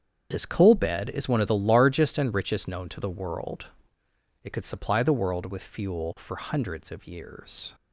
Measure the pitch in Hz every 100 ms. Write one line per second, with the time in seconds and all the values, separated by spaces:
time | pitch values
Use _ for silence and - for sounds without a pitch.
0 | _ _ _ 82 - - 190 233 85 87
1 | 104 - - 117 104 104 101 113 135 135
2 | 151 - 131 101 - 104 - 90 92 -
3 | 98 90 90 82 - - - - _ _
4 | _ _ _ _ 104 - - 104 - 107
5 | 131 131 95 90 95 98 - - 98 85
6 | 80 - - 92 - 151 101 80 - 82
7 | - 87 - - - - - - _